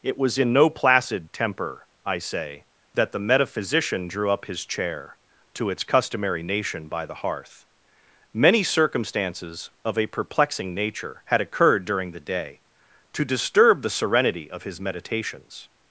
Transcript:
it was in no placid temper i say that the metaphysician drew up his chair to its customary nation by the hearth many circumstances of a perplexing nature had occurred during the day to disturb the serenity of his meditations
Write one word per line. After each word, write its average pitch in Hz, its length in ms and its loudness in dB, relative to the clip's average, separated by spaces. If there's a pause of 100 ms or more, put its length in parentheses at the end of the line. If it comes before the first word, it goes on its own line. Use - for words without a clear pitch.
it 127 140 -2
was 131 200 0
in 123 140 4
no 143 180 8
placid 123 640 2
temper 80 560 -4 (180)
i 95 120 -2
say 78 480 -8 (280)
that 113 180 2
the 104 80 -4
metaphysician 113 880 0
drew 101 240 -2
up 98 140 0
his 90 200 -8
chair 80 520 -6 (360)
to 110 160 -2
its 92 140 -4
customary 101 600 0
nation 90 440 -6
by 80 180 -6
the 78 100 -12
hearth - 500 -8 (680)
many 180 300 6
circumstances 98 1080 -2 (120)
of 110 140 -2
a 110 100 0
perplexing 104 680 -2
nature 98 520 -8
had 113 160 2
occurred 107 440 2
during 95 260 -4
the 85 80 -12
day 76 420 -8 (520)
to 151 120 -2
disturb 160 560 4
the 110 80 -4
serenity 104 600 0
of 90 140 -12
his 90 160 -10
meditations 95 880 -8 (240)